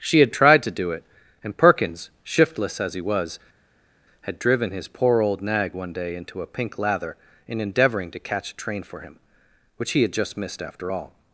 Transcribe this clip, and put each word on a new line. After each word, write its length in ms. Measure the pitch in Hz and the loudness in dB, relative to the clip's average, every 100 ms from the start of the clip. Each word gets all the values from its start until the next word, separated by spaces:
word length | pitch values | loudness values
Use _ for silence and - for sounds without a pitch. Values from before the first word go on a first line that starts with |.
she 160 | - 160 | 4 6
had 140 | 127 | 6
tried 300 | - 143 151 | 6 6 6
to 80 | 117 | 4
do 180 | 87 90 | -4 -4
it, 160 | 82 _ _ _ _ | -6 _ _ _ _
and 140 | 110 - | -12 6
Perkins, 520 | 170 - 90 82 - _ | 6 6 -2 -6 -16 _
shiftless 580 | - - 156 - 101 - | -4 2 2 2 -6 -4
as 140 | 95 | -6
he 60 | 90 | -4
was, 360 | 87 104 85 - _ _ _ _ _ _ _ _ | -2 -2 -4 -10 _ _ _ _ _ _ _ _
had 180 | - 90 | -10 -2
driven 320 | 120 127 107 | 0 2 0
his 160 | 95 - | -6 -10
poor 340 | - 127 117 | 0 2 4
old 200 | 107 98 | 2 0
nag 320 | 101 107 95 | -2 -2 -2
one 200 | 90 90 | -4 -8
day 220 | 85 87 | -6 -6
into 260 | 87 87 95 | -8 -10 -10
a 60 | 82 | -8
pink 320 | - 113 - | -6 -8 -4
lather 360 | 104 95 82 - _ _ - | -2 -2 -6 -12 _ _ -10
in 140 | 113 | -6
endeavoring 500 | 101 110 131 110 87 | -2 2 2 2 -6
to 80 | 90 | -12
catch 320 | - 101 - | -6 -6 -6
a 40 | |
train 280 | - - 104 | -10 -8 -8
for 180 | 92 82 | -10 -14
him, 180 | 80 - _ _ _ _ _ _ | -16 -20 _ _ _ _ _ _
which 140 | 120 | -2
he 100 | 156 | 2
had 100 | 107 | 2
just 240 | 107 101 | 0 -4
missed 260 | - 95 - | -4 -8 -8
after 300 | 80 - 90 | -12 -10 -6
all. 260 | 95 76 _ _ | -6 -8 _ _